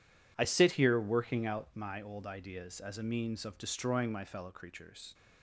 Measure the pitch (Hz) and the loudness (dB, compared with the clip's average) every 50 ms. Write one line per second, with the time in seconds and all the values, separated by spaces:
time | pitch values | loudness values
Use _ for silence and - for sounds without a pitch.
0 | _ - - - - - - - 123 - - - 180 180 - - 135 123 120 117 | _ -20 -20 -20 -20 -14 0 0 0 0 8 8 6 8 8 6 6 6 6 4
1 | 107 101 113 120 113 - 127 117 113 110 107 107 107 - _ 110 107 101 95 104 | 4 2 2 2 2 2 -2 0 0 0 -2 -4 -6 -8 _ -8 -6 -6 -6 -6
2 | 101 104 104 101 95 101 98 98 87 95 92 92 87 90 - - 95 98 98 110 | -8 -8 -10 -8 -8 -8 -10 -8 -10 -8 -8 -8 -8 -10 -12 -10 -10 -8 -6 -4
3 | 110 113 117 117 117 113 113 104 - 110 98 - - - - - - 127 123 123 | -2 -2 0 0 0 -2 -4 -4 -6 -8 -8 -6 -6 -6 -6 -2 0 2 2 2
4 | 120 117 110 98 98 - - 98 90 92 - - - 85 - - 82 87 - - | 2 0 -2 -4 -6 -8 -10 -10 -10 -10 -12 -14 -14 -14 -14 -16 -18 -16 -16 -16
5 | - - - _ - _ - _ | -18 -18 -18 _ -20 _ -20 _